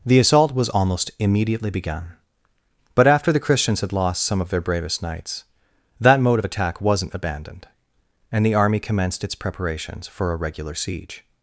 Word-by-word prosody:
The 130 0 +6
assault 150 +3 +6
was 125 -2 0
almost 95 -3 0
immediately 110 +1 0
begun; 85 -3 -7 0.8
but 125 +2 +7
after 145 +4 +5
the 150 - +2
Christians 135 -8 +1
had 100 -1 -5
lost 90 -2 0
some 100 -3 0
of 90 - -7
their 90 -2 -1
bravest 85 0 -3
knights, 85 -1 -8 0.6
that 130 +4 +7
mode 120 -2 +3
of 105 - -3
attack 95 -3 -4
wasn't 100 -2 0
abandoned, 80 -5 -9 0.6
and 110 -1 +1
the 110 - +2
army 105 0 +3
commenced 95 -4 -3
its - - -5
preparations 80 -3 -7
for 90 - -4
a 85 - -3
regular 75 -2 -8
siege. - - -7
100 Hz, 175 wpm, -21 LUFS, 90-115 Hz, 0.8 s, but